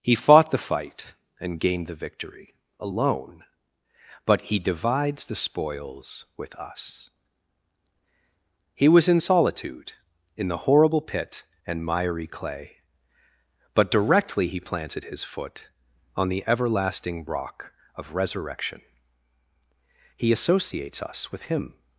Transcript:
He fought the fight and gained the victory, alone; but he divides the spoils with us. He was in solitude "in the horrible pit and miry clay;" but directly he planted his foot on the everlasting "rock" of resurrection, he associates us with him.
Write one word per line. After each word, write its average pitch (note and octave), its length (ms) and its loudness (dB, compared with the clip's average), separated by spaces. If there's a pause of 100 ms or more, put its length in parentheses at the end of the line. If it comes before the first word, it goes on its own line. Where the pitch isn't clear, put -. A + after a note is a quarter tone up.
He B2 140 4
fought D#3 340 8
the C#3+ 80 0
fight - 560 -6 (260)
and F2 200 -6
gained F2+ 260 0
the E2 100 -10
victory, D#2 600 -12 (240)
alone; F#2 640 -4 (800)
but G2+ 160 4
he - 160 -2
divides A#2 680 -2
the G#2+ 100 -8
spoils C#2+ 920 -6 (120)
with - 180 -10
us. - 560 -12 (1600)
He C#3 140 4
was E3 200 8
in F3 140 6
solitude G2+ 720 2 (460)
"in G2 100 -2
the E2+ 160 -4
horrible D3+ 380 4
pit - 420 -6 (240)
and E2 180 -4
miry E2+ 420 -2
clay;" D2 500 -10 (960)
but G#2 180 4
directly A2 560 2
he F2+ 140 -6
planted - 420 -6
his - 220 -8
foot - 420 -12 (480)
on F#2+ 140 0
the F#2+ 180 -4
everlasting G2 800 -2
"rock" C#2 480 -8 (200)
of E2 220 -12
resurrection, F2+ 680 -4 (1300)
he A#2 160 2
associates G#2+ 680 0
us - 280 -6
with - 220 -10
him. E2 220 -4 (240)